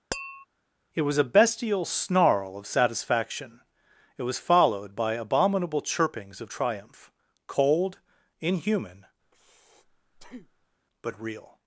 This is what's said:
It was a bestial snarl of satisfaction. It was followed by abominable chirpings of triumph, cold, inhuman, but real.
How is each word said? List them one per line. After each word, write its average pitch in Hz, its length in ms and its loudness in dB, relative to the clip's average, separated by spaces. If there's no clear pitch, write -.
It 165 80 -2
was 143 140 0
a 143 80 2
bestial 202 640 2
snarl 104 720 2
of 101 80 -14
satisfaction. 117 920 0
It 135 60 -6
was 123 140 -4
followed 107 560 2
by 113 200 -2
abominable 151 680 0
chirpings 107 640 -4
of 107 80 -12
triumph, 113 640 -8
cold, 160 540 0
inhuman, 156 680 -4
but 104 180 -6
real. 110 320 -10